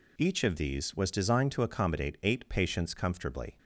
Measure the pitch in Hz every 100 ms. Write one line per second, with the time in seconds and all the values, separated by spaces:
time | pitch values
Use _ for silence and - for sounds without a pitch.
0 | _ - 165 - 117 82 73 69 - -
1 | 95 - 95 120 135 131 117 - 92 76
2 | 69 73 101 123 - - 87 - 85 -
3 | 90 87 76 64 58 -